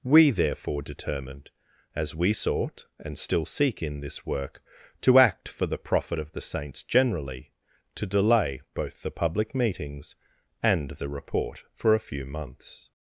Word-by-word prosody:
We 150 Hz, +3 st, +9 dB
therefore 75 Hz, -, -1 dB
determined, 70 Hz, 0 st, -6 dB, 0.4 s
as 75 Hz, -1 st, -2 dB
we 90 Hz, +6 st, +3 dB
sought 110 Hz, -, 0 dB
and -, -, -7 dB
still 80 Hz, -, +1 dB
seek 125 Hz, -, +1 dB
in 75 Hz, -2 st, -3 dB
this 70 Hz, -, -6 dB
work 70 Hz, -1 st, -4 dB, 0.4 s
to 130 Hz, 0 st, +8 dB
act 130 Hz, -, +6 dB
for -, -, -2 dB
the -, -, -3 dB
profit 85 Hz, -, -1 dB
of 75 Hz, 0 st, -6 dB
the -, -, -6 dB
saints 70 Hz, -2 st, -3 dB
generally, 80 Hz, -, +1 dB, 0.4 s
to 105 Hz, -, -2 dB
delay 100 Hz, -, +3 dB
both -, -, -5 dB
the -, -, -3 dB
public 100 Hz, +9 st, -1 dB
meetings 75 Hz, -, -2 dB, 0.5 s
and 90 Hz, -11 st, +3 dB
the 70 Hz, -, -6 dB
Report 70 Hz, -3 st, -4 dB
for 110 Hz, -1 st, +4 dB
a 110 Hz, -, +2 dB
few 70 Hz, -9 st, -7 dB
months. 70 Hz, -2 st, -8 dB
80 Hz, 155 wpm, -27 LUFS, 70-110 Hz, 0.5 s, We